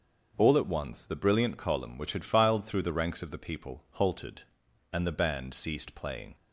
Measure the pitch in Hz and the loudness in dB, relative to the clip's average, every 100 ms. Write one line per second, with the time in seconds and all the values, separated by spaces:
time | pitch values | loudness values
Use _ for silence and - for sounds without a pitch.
0 | _ _ _ - 110 143 90 82 71 58 | _ _ _ 6 6 6 2 -2 -4 -10
1 | - 76 98 107 120 - 98 71 60 62 | -8 0 4 4 2 -2 -2 -2 -2 -8
2 | 78 92 - 113 110 113 101 101 90 80 | -6 -6 2 4 4 2 -2 -2 0 0
3 | 85 80 80 73 - 78 67 65 _ - | -2 -4 -8 -10 -8 -10 -10 -14 _ 0
4 | 98 85 57 - - _ _ _ _ 90 | 0 0 -10 -14 -20 _ _ _ _ -2
5 | 87 76 85 71 65 - 85 76 - - | -2 0 0 -2 -6 -4 -4 -4 -6 -8
6 | 73 62 52 - _ | -8 -8 -12 -18 _